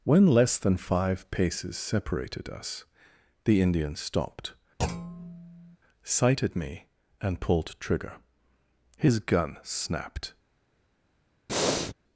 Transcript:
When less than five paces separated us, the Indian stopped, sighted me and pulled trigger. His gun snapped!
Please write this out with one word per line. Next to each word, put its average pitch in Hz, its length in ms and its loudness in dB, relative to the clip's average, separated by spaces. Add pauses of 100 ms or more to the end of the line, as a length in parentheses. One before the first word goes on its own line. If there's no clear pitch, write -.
When 185 220 8
less 123 320 6
than 95 200 2
five 92 520 -2
paces 95 480 -2
separated - 720 -4
us, - 360 -12 (580)
the 104 180 4
Indian 82 340 2
stopped, - 580 -6 (1500)
sighted - 520 0
me 80 300 -6 (340)
and 92 220 -4
pulled - 380 0
trigger. - 400 -4 (760)
His 117 240 4
gun 85 460 -2
snapped! - 680 -8 (1800)